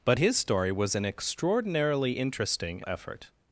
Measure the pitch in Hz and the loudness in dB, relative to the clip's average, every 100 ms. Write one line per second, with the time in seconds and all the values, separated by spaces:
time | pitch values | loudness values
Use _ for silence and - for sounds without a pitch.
0 | - 123 185 262 - 98 92 98 101 104 | 4 4 4 2 2 2 2 2 0 0
1 | 101 - - - 165 226 214 160 147 143 | -2 -4 -8 -2 0 0 0 0 2 2
2 | 131 123 131 - 104 - 85 87 - 90 | 0 0 -2 -2 -2 -2 -4 -6 -6 -8
3 | - - - _ _ | -8 -14 -16 _ _